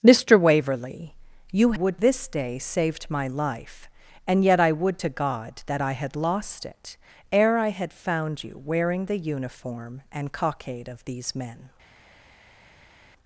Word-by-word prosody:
'Mister 240 -1 +10
Waverley, 150 - +2 0.4
you 230 +5 +4
would 190 -2 -1
this 255 +2 +3
day 130 -5 -5
saved 160 +2 -2
my 140 -3 -3
life; 140 -2 -6 0.4
and 185 +1 +4
yet 185 -1 +6
I 165 -2 +6
would 180 +3 -1
to 170 -4 -3
God 130 -5 -5
that 140 -1 -3
I 135 0 -1
had 140 +1 -7
lost 175 +7 -3
it, - - -15 0.3
ere 220 +3 +5
I 220 -1 +1
had 185 -5 -6
found 155 -4 -4
you - - -14
wearing 170 +4 -1
the 205 +1 -3
uniform 125 -5 -8
and 145 -1 -7
cockade 130 -7 -5
of 125 -1 -15
these 125 -1 -7
men.' 130 0 -11
155 Hz, 150 wpm, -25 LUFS, 135-185 Hz, 0.4 s, Mister